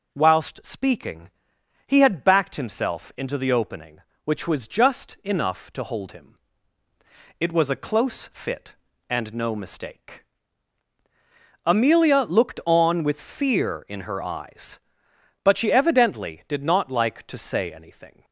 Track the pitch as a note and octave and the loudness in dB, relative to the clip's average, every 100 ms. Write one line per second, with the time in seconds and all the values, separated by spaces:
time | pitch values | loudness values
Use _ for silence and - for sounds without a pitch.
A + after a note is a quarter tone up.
0 | _ C#3+ D#3 D#3+ - - - - C4+ A#3+ | _ 2 4 4 0 -14 -18 -4 0 0
1 | G2+ E2 E2+ _ _ _ _ _ _ C#4 | -4 -10 -16 _ _ _ _ _ _ 4
2 | C4+ E3+ - F#3+ F#3+ - A#2+ - G2+ E2+ | 4 4 4 4 0 -8 -8 -2 -2 -2
3 | - - C3+ C3+ C3 B2 G#2+ F2+ D#2 D#2 | -10 -10 -6 -2 0 0 0 -8 -14 -20
4 | _ _ - D3+ - D3 A2+ - B3+ B3+ | _ _ -4 -4 -2 -4 -2 2 2 2
5 | - - - F#3+ G2 F2+ - - A#2+ A2+ | -14 -14 -4 0 0 -4 -12 -10 -6 -8
6 | F#2+ E2+ C2+ _ _ _ _ _ _ _ | -8 -14 -20 _ _ _ _ _ _ _
7 | _ _ - _ E3+ E3 C#3 C3+ - G#3+ | _ _ -20 _ -2 0 0 -2 0 0
8 | B3+ - - - - F2 - _ _ _ | 0 -6 -16 -10 -8 -8 -10 _ _ _
9 | _ B2 A2 A2+ A#2 G#2+ F#2+ - D#2 - | _ -4 -4 -4 -4 -4 -8 -10 -12 -12
10 | - - _ _ _ _ _ _ _ _ | -20 -20 _ _ _ _ _ _ _ _
11 | _ _ _ _ _ _ E3 G3 C4 E4 | _ _ _ _ _ _ 0 4 4 4
12 | D#4+ C#4 A#3 F#3+ B3+ - - E3+ E3 E3+ | 4 2 2 2 2 -4 2 2 4 2
13 | D3+ D3 - - C#4 G#3+ A2 D#2+ - G2+ | -2 -4 -10 -4 -2 0 -2 -6 -8 -10
14 | F#2 G2 F2 E2 D2 - - - _ _ | -6 -6 -6 -8 -10 -18 -20 -20 _ _
15 | _ _ _ _ G3 G3 A3+ A3 C#4+ B3+ | _ _ _ _ 2 2 2 4 4 4
16 | A#3 A#2+ F2+ D#2+ _ C#3+ C#3+ F#3 D#3 B2+ | 2 0 -10 -10 _ -4 0 0 0 -2
17 | A#2 - - - - A2 F2+ D#2+ D#2+ _ | -2 -4 -14 -14 -6 -4 -4 -10 -20 _
18 | D#2 _ _ | -20 _ _